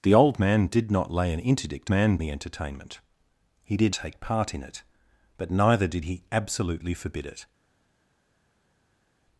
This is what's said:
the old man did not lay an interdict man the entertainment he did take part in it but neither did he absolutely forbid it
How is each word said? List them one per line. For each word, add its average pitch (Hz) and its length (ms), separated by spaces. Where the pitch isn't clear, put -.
the 98 100
old 131 260
man 101 280
did 117 220
not 98 220
lay 87 200
an 80 80
interdict 107 500
man 98 300
the 78 100
entertainment 73 680
he 101 140
did 104 180
take - 280
part 110 340
in 71 100
it - 200
but 85 140
neither 101 360
did 82 180
he 90 280
absolutely 90 640
forbid 76 320
it - 220